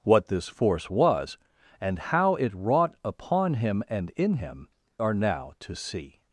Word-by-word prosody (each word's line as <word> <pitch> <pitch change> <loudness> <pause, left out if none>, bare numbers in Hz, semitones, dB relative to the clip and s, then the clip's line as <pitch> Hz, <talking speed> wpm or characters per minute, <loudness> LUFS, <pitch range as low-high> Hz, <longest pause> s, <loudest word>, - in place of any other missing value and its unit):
What 110 0 +6
this 90 -3 -3
force - - 0
was, - - +3 0.4
and 95 -2 -3
how 185 +4 +3
it 130 - -1
wrought 120 - +2
upon 180 -3 0
him 110 -3 -1
and 100 -6 -5
in 190 +2 +1
him, 140 - -9 0.3
are 110 -1 0
now 100 -5 -1
to - - -11
see. 70 - -9
110 Hz, 160 wpm, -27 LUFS, 100-165 Hz, 0.4 s, What